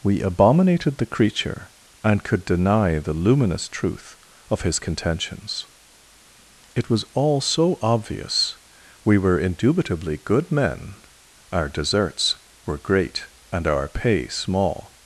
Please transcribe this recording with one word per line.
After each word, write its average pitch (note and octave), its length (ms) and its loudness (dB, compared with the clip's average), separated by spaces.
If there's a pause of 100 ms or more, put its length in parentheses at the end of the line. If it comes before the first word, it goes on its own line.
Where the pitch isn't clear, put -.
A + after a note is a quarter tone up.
We G2+ 180 0
abominated D3 760 4
the A#2 80 0
creature - 640 -2 (320)
and G#2 200 2
could F#2 220 -2
deny F#2 540 2
the D2+ 140 -4
luminous G2+ 560 2
truth - 480 -8 (320)
of G#2+ 120 -2
his E2+ 180 -2
contentions. - 880 -6 (1080)
It - 140 -2
was A2+ 240 0
all C#3 280 2
so E3 400 0
obvious. - 760 -2 (460)
We G#2 140 4
were F#2 220 4
indubitably F2+ 760 0
good C#3+ 340 -2
men; G#2+ 440 -2 (560)
our D#2+ 180 -2
deserts D#2+ 720 -2 (260)
were D2+ 120 -4
great - 520 -2 (220)
and E2 160 -2
our C#2+ 220 0
pay F#2 380 0
small. - 640 -4 (140)